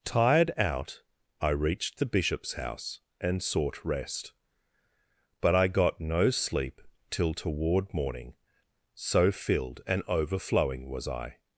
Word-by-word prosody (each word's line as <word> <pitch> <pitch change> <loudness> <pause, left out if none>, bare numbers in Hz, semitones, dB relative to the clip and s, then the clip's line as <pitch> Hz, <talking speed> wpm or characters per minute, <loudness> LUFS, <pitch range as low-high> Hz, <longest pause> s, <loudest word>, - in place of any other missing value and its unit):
Tired 145 +9 +5
out, 75 -11 -1 0.4
I 75 - +2
reached 75 - -1
the 145 - +2
bishop's 100 -8 0
house - - -6 0.2
and 90 0 -1
sought - - -1
rest. - - -4 1.1
But 85 - +4
I 95 0 +6
got 95 -2 +2
no 80 +7 +3
sleep 65 - -1 0.3
till 80 -2 0
toward 85 +5 -1
morning, 60 -4 -4 0.6
so 90 +3 +4
filled 65 -9 -2
and - - +1
overflowing 70 -6 0
was 65 - -6
I. - - -7
85 Hz, 125 wpm, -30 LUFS, 70-95 Hz, 1.1 s, I